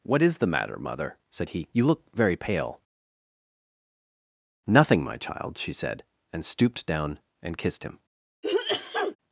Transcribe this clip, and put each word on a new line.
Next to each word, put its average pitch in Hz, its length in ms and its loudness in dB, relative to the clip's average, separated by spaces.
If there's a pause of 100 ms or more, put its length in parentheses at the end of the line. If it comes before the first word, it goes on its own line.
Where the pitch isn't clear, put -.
"What 143 200 2
is 170 140 4
the 110 100 2
matter, 55 300 -2
Mother?" 67 420 -8 (100)
said - 200 -6
he; 82 240 -6
"you 120 120 4
look 151 180 2 (120)
very 104 200 4
pale." 78 460 -4 (1800)
"Nothing, 113 380 6
my 107 140 -6
child," - 420 -10
she - 140 -6
said 60 300 -6 (300)
and 82 100 -6
stooped - 440 0
down 76 320 -2 (240)
and 85 120 -6
kissed - 280 -4
him. - 160 -12 (1300)